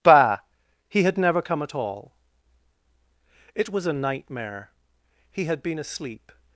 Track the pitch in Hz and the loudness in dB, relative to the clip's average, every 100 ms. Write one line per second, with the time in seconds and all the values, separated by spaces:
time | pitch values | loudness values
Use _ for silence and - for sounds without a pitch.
0 | 175 151 123 101 _ _ _ _ _ 208 | 10 8 8 0 _ _ _ _ _ 0
1 | 185 190 180 170 165 156 147 143 107 101 | 0 2 0 0 -4 -6 -6 -6 -6 -8
2 | - _ _ _ _ _ _ _ _ _ | -16 _ _ _ _ _ _ _ _ _
3 | _ _ _ _ - - 220 196 175 143 | _ _ _ _ -14 -6 -4 -4 -4 -4
4 | 135 135 - 127 107 101 104 _ _ _ | -4 -6 -10 -10 -10 -12 -16 _ _ _
5 | _ _ _ - 165 156 170 160 143 - | _ _ _ -8 -6 -6 -6 -8 -10 -12
6 | 143 110 _ _ _ | -12 -14 _ _ _